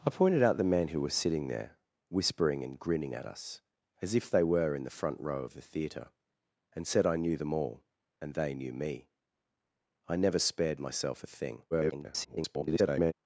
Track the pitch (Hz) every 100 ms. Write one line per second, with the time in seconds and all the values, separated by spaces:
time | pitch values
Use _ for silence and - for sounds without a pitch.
0 | 151 - 190 170 120 90 92 90 80 80
1 | 69 - 87 80 67 57 53 _ _ _
2 | _ 90 90 - 80 69 65 67 85 80
3 | 71 60 52 50 - - _ _ _ _
4 | 92 117 - 95 85 85 80 71 64 -
5 | 78 - 76 69 64 - - 80 78 -
6 | 60 _ _ _ _ _ _ 82 82 110
7 | 87 82 82 80 76 78 67 55 _ _
8 | _ _ 76 73 76 67 65 64 76 64
9 | _ _ _ _ _ _ _ _ _ _
10 | - 87 95 85 - - 82 71 69 -
11 | 71 62 - - 69 57 _ 82 78 69
12 | 71 - - - 78 - 76 80 98 69
13 | 82 -